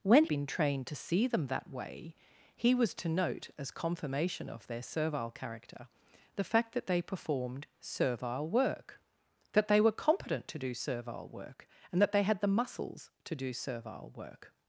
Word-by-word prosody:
When 245 +10 +9
been 145 -1 0
trained 140 -3 0
to 150 - -6
see 180 - +1
them 165 - +1
that 135 +1 -4
way, 160 +5 -9 0.4
he 240 +2 +5
was 235 -8 +3
to 170 - -3
note 175 +2 0
as 140 -2 -6
confirmation 165 0 -2
of 115 - -12
their 120 0 -5
servile 150 -6 -2
character 115 -1 -10 0.5
the 200 - 0
fact 225 +4 +2
that 245 - -2
they 180 -2 +2
performed 140 -7 -4
servile 125 +3 -1
work, 245 +10 0 0.5
that 210 0 +5
they 210 0 +8
were 225 +1 +7
competent 310 - +1
to 155 - -6
do 130 -2 -3
servile 120 -1 -5
work, - - -13 0.2
and 180 - +2
that 205 - +6
they 205 0 +5
had 205 -1 +2
the 205 - +3
muscles 225 +5 -1
to 165 - -5
do 135 -2 -4
servile 115 -3 -7
work. - - -13
160 Hz, 175 wpm, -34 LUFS, 130-205 Hz, 0.5 s, When